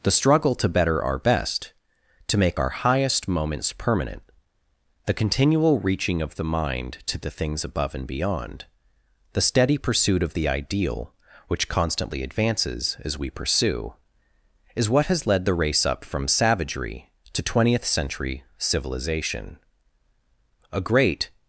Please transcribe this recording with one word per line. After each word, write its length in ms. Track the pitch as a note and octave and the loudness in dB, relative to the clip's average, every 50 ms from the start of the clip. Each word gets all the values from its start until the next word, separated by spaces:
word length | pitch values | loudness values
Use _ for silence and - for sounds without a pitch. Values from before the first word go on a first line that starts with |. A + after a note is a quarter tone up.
| - | 2
The 80 | G2 | 2
struggle 440 | F#2+ - - C3+ C#3+ D#3 - C#3+ B2 | 0 4 4 4 4 6 4 2 2
to 140 | - - F#2 | 2 0 2
better 340 | D#2+ F2+ E2 E2 E2 - G1+ | 4 2 2 4 2 0 0
our 160 | B1+ C2+ - | -2 -4 0
best, 540 | - A#2 A#2+ E2+ - - - - - - _ _ _ _ _ _ _ _ _ _ - | 2 2 2 2 0 -4 -6 -8 -8 -10 _ _ _ _ _ _ _ _ _ _ -6
to 100 | - - | 0 2
make 220 | G2+ F#2+ F2 - | 4 4 2 2
our 120 | - C2 C2 | 0 -2 -2
highest 580 | - - - B2 B2+ C3+ C3+ C3 - - - | -4 0 0 2 2 2 2 0 -2 -2 -2
moments 460 | - F2+ D#2+ D#2 D2+ D2+ C#2+ - - - | 0 0 0 0 -2 -2 -4 -4 -6 -6
permanent, 480 | - - A#2+ A2+ F#2+ C2+ A#1+ F#2+ - - _ _ _ _ _ _ _ _ _ _ _ _ _ _ _ _ | -2 0 0 2 2 0 -4 -8 -12 -16 _ _ _ _ _ _ _ _ _ _ _ _ _ _ _ _
the 80 | - G2 | -4 0
continual 680 | - A2 G2+ - - C3+ D3 D#3+ D#3 D#3 E3 D3 G#2+ | 0 0 0 2 4 4 4 4 4 4 4 4 4
reaching 420 | F#2+ G2 F#2+ F#2 - - F2+ E2 | 2 0 0 0 0 -2 0 0
of 140 | D#2 D2 - | -2 -4 -4
the 80 | - F2 | -4 -2
mind 560 | D#2+ D#2+ D#2+ D#2+ C#2+ B1+ B1 B1 C2 - - - | -2 0 0 0 -2 -2 -4 -6 -8 -10 -10 -8
to 100 | - - | -8 -8
the 120 | - - D#2+ | -6 -6 -8
things 360 | - - E2+ D2+ D2+ D2+ - | -4 -2 -2 -2 -2 -4 -6
above 280 | C#2+ - D#2+ C#2+ C#2+ - | -6 -4 -4 -4 -2 -4
and 140 | C#2+ C2 | -6 -6
beyond, 560 | C2 C2+ C2+ E2+ G2+ F#2 C#2+ A#1 G1+ G1+ - - _ _ _ _ _ _ _ _ _ _ _ _ _ _ | -6 -4 -4 -2 -2 -2 -4 -6 -8 -12 -14 -18 _ _ _ _ _ _ _ _ _ _ _ _ _ _
the 80 | G2+ | 0
steady 340 | - - - C3 B2 B2+ D3 | 0 2 4 4 4 4 2
pursuit 480 | C#3 - C3+ A#2 - - - F#2+ F2+ F2+ | 0 0 0 0 2 2 2 4 2 2
of 80 | D#2 | 0
the 160 | - E2+ D#2 | 0 -2 0
ideal, 640 | D2 C2+ C#2+ C#2+ - G2+ G2+ F#2+ D2+ A#1+ A1 A1+ - _ _ _ _ - - _ | 0 0 -2 -4 -4 -2 0 0 0 -2 -4 -8 -10 _ _ _ _ -20 -20 _
which 200 | - F2+ - - | -4 -4 -4 -2
constantly 560 | - - F#2 E2+ E2+ - - - - - C2+ C2 | -2 0 0 0 0 0 -4 -4 -4 -4 -6 -6
advances 720 | - - - G#2+ A2+ A2 - - C2+ A#1+ A#1+ A#1+ - - - - | -4 -2 0 0 0 0 -2 -2 -4 -4 -4 -4 -6 -6 -4 -6
as 140 | D2+ D2+ | -6 -4
we 120 | D2+ C#2 C2 | -4 -6 -6
pursue, 640 | - - C2 - - - B2 G#2+ D2 A#1 G#1+ A1+ - _ _ _ _ _ _ _ _ _ _ _ _ _ _ _ _ | -6 -6 -4 0 0 2 2 2 0 -2 -6 -8 -12 _ _ _ _ _ _ _ _ _ _ _ _ _ _ _ _
is 140 | - A#2 | -2 0
what 200 | G#2 A#2+ C#3+ D3 | 2 4 2 4
has 200 | - F#3 E3 - | 2 0 0 2
led 160 | A#2 G2+ F#2 F#2 | 2 2 2 2
the 100 | G2 F2+ | 2 2
race 320 | E2 D#2+ D2+ C#2 - - | 2 2 2 2 0 0
up 200 | C#2+ C2 - - | 0 -2 -2 -6
from 240 | - - C#2+ C2+ C2 | -6 -4 -2 0 0
savagery 800 | - - A#2 A2 A#2 F#2+ D#2 C#2 - C2+ B1 A1 A1 A#1 - _ _ _ _ - - | 0 2 4 2 2 2 0 -6 -4 -6 -6 -8 -8 -12 -16 _ _ _ _ -8 -8
to 80 | - | -6
twentieth 420 | - - - A#2+ A2+ A#2+ A#2+ A#2 - | -6 0 2 4 4 4 4 2 0
century 580 | - - - C#2+ C2+ - - C2+ C2 C2 C2 - _ _ | -2 -2 -2 -2 -2 -4 -6 -6 -6 -6 -8 -12 _ _
civilization. 1000 | _ - - - D#2+ C2 C2 C2 B1+ C2 D#2+ D#2+ D#2+ D#2 - - A1+ G1+ G1+ - - _ _ _ _ _ _ _ _ _ _ _ _ _ _ _ _ _ _ _ _ _ _ | _ -4 -2 -2 -2 -2 -2 -6 -4 -2 -2 -2 -2 -2 -4 -6 -6 -10 -12 -16 -18 _ _ _ _ _ _ _ _ _ _ _ _ _ _ _ _ _ _ _ _ _ _
A 80 | - G2+ | -6 -6
great 500 | F#2 - A2+ C3 C3+ F#2+ C#2+ - - - _ _ _ | -2 2 2 4 4 2 0 -2 -8 -12 _ _ _